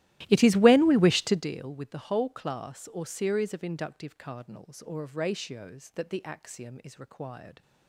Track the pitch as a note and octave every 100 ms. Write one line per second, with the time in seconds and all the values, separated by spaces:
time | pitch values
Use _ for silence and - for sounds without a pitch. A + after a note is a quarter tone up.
0 | _ _ - G3+ A#3 G3 A3+ C4 D#4+ C4
1 | F3 - - F#3 D3+ - C3 C#3+ C#3 D3
2 | - G#3 B3+ - D#3 B2+ G#2+ - - F3+
3 | D#3+ - G3 G#3 G#3+ E3+ F3 E3 D3+ _
4 | D3+ _ - B2 A#2+ A2 A2+ - - D#3
5 | D3 C#3+ E3+ G3+ - A#2+ F#2+ B2+ - -
6 | E3+ F#3+ D#3 D3+ - - A#2+ B2+ C3+ -
7 | C3 - C3+ A#2+ - - _ _